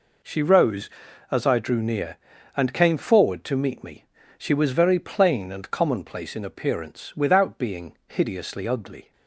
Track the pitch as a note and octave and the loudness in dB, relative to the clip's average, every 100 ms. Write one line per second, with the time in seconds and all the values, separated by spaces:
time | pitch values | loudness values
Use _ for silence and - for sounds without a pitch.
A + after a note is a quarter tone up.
0 | _ _ - D#3+ D3+ F#3+ B2+ G2+ - - | _ _ -8 -4 6 6 6 0 -10 -18
1 | - - _ C3 D3 B2 A2 A#2+ A2+ A2 | -20 -20 _ 0 2 0 0 -2 -2 -4
2 | E2+ - _ - _ - B2+ - E3+ D#3+ | -6 -10 _ -20 _ -4 -2 2 2 2
3 | - A3 B2+ F2+ - C3+ C#3 - E2+ D2+ | 4 4 4 0 -4 -4 -4 -6 -14 -16
4 | _ _ _ _ - D3 D3 C3 F3 F3+ | _ _ _ _ -2 0 2 2 2 2
5 | - - F#3+ B2 F#2 G2 G#2 - E3 A2+ | -2 2 4 4 -4 -10 -8 -2 0 0
6 | E2 - E2+ A2 G2+ - D3 G2 D#2 - | -6 -10 -8 -8 -10 -6 -4 -4 -6 -12
7 | - - C#3+ F#3+ F3+ - A#2 F2+ E2 _ | -14 -4 2 4 2 -2 -6 -6 -10 _
8 | _ - C3+ F#2 - - G2+ B2+ F#2+ D2 | _ -2 -2 -2 -8 -8 -4 -4 -6 -18
9 | _ _ | _ _